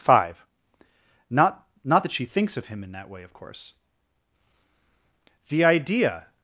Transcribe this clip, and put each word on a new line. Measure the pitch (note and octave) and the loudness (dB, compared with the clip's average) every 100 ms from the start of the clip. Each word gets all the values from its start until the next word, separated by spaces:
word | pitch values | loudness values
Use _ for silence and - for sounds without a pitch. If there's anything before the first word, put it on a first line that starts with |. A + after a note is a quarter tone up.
Five, | - A#2+ E2+ F2 _ _ _ _ _ _ _ _ _ | 6 4 4 -10 _ _ _ _ _ _ _ _ _
Not | B2 F3+ - _ _ | 2 2 0 _ _
Not | C3 E3+ | 0 0
that | F3+ | 0
she | - | -8
thinks | A#2+ G3 G#3 - | -4 -2 -2 -6
of | A#2 | -10
him | G#2 | -14
in | F#2+ | -14
that | F#2+ G2 | -16 -16
way, | F#2+ | -18
of | F2+ | -20
course. | - - - - _ _ _ _ _ _ _ _ _ _ _ _ _ _ _ _ _ _ | -20 -20 -18 -20 _ _ _ _ _ _ _ _ _ _ _ _ _ _ _ _ _ _
The | D3+ E3 | 2 4
idea! | E3 C#3 A3+ D3 E2 - _ | 4 0 0 0 -2 -16 _